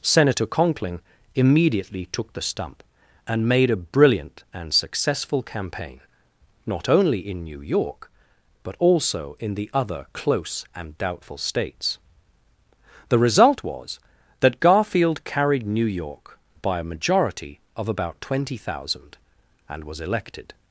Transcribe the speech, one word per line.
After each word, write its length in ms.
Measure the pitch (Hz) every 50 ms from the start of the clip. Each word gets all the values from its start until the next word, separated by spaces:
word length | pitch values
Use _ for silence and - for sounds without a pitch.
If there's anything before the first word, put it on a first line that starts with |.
| -
Senator 440 | - - 165 151 139 120 - 117
Conkling 520 | - - 156 170 175 147 - 104 90 87 85 _ _ _ _ _ _ _
immediately 720 | 135 127 131 143 160 170 160 117 98 92 - 101 92 90 -
took 220 | - - 110 - _
the 80 | 98
stump 400 | - - - - 92 71 - _ - _ _ _ _ _ _ _ _
and 200 | - 113 113 110
made 220 | 117 123 131 131 120
a 60 | 113
brilliant 680 | 92 87 - - 135 147 143 113 87 71 71 _ - _ _
and 220 | - 92 82 80 -
successful 680 | - - - - - - 151 143 - - - 151 135 127
campaign, 580 | - - 110 98 90 - - 87 69 64 65 - _ _ _ _ _ _ _ _ _ _ _ _
not 240 | 110 98 85 - -
only 300 | 139 185 202 165 120 95
in 240 | - 101 92 90 85
New 180 | 80 73 71
York 480 | 71 82 135 208 131 73 - _ - - _ _ _ _ _ _ _ _ _ _ _
but 120 | 92 98 _
also 560 | 175 175 180 160 - - - 87 76 69 73 _
in 160 | 117 104 101
the 140 | 101 104 - -
other 320 | 139 123 101 87 71 67 _ _
close 520 | - - 143 131 98 82 - - - - - _
and 220 | 90 82 80 76
doubtful 400 | _ 101 92 90 - - - 73
States. 640 | 71 - - - 123 104 73 _ _ - - - - _ _ _ _ _ _ _ _ _ _ _ _ _ _ _ _ _ _ - - - _
The 100 | 123 117
result 440 | 120 120 107 127 170 277 277 - -
was 360 | 85 69 64 64 - - - _ _ _ _ _ _ _ _
that 200 | - 127 120 _
Garfield 640 | - 170 185 208 214 - - 180 170 165 160 - _
carried 440 | - - 143 143 143 143 131 110
New 180 | 104 104 113 117
York 540 | 110 98 87 80 73 71 _ _ - - _ _ _ _ _
by 180 | - 98 92 87
a 120 | 85 82
majority 680 | 85 80 - - 185 196 156 101 - - - 71 71 _ _ _ _
of 120 | - 107
about 320 | 110 101 92 90 85 - _
twenty 360 | - - 131 135 143 131 135
thousand 600 | 110 - - 82 71 69 71 - - - 73 - _ _ _ _ _ _ _ _ _ _ -
and 140 | 73 78 78
was 180 | 76 78 80
elected. 540 | 80 87 107 113 - - - - - - - _ _ _